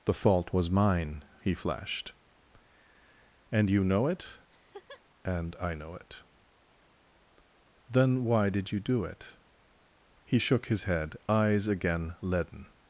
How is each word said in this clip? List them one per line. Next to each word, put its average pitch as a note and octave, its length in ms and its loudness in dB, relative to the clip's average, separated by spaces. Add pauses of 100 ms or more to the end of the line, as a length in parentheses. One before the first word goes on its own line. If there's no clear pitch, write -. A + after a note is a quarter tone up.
"The G2+ 100 2
fault F#2 360 2
was F2 200 2
mine," F2 540 0 (180)
he F#2+ 100 0
flashed. - 600 -6 (1400)
"And G#2+ 180 4
you G2 140 4
know G2 240 2
it; - 320 -8 (840)
and E2+ 340 -4
I E2+ 180 -6
know D#2+ 180 -12
it." - 300 -18 (1600)
"Then B2+ 360 2
why A2 260 2
did G2 220 -2
you G#2 80 -2
do A#2+ 240 0
it?" - 340 -12 (840)
He B2 160 0
shook - 260 0
his G#2+ 200 -2
head, D#2+ 320 -2 (120)
eyes G#2+ 380 2
again F2 520 -2
leaden. E2+ 520 -4 (180)